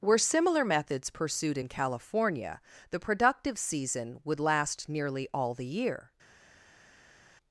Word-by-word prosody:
Were 215 +3 +6
similar 320 - +5
methods 150 - 0
pursued 155 -2 -1
in 130 -1 -4
California 135 - -2 0.3
the - - -4
productive 250 +3 +2
season 130 -5 -3
would 155 -1 -2
last 150 -1 +1
nearly 145 -3 -3
all 125 -3 -1
the 125 - -8
year. 215 - -4
150 Hz, 120 wpm, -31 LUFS, 135-220 Hz, 0.3 s, Were